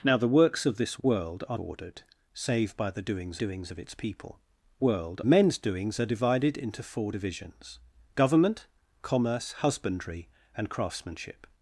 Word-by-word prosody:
Now 130 Hz, -1 st, +6 dB
the 120 Hz, 0 st, +2 dB
works 155 Hz, +6 st, +6 dB
of 145 Hz, -, +1 dB
this 125 Hz, +4 st, -3 dB
world 95 Hz, -9 st, 0 dB
are -, -, -4 dB
ordered -, -, -11 dB, 0.3 s
save 110 Hz, -4 st, -1 dB
by 100 Hz, -3 st, -2 dB
the 100 Hz, +1 st, -8 dB
doings 90 Hz, -5 st, -6 dB
doings 95 Hz, -3 st, -6 dB
of -, -, -12 dB
its -, -, -12 dB
people, -, -, -9 dB, 0.4 s
world 85 Hz, +3 st, 0 dB
men's 180 Hz, -, +7 dB
doings 105 Hz, +1 st, -3 dB
are 120 Hz, -, +2 dB
divided 125 Hz, +5 st, +2 dB
into 115 Hz, -6 st, -7 dB
four 105 Hz, -3 st, -5 dB
divisions, 95 Hz, -, -9 dB, 0.4 s
government, 165 Hz, +10 st, +5 dB, 0.4 s
commerce, 120 Hz, -2 st, 0 dB
husbandry 90 Hz, -, -3 dB, 0.3 s
and -, -, -4 dB
craftsmanship. -, -, -7 dB
115 Hz, 150 wpm, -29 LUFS, 95-130 Hz, 0.4 s, men's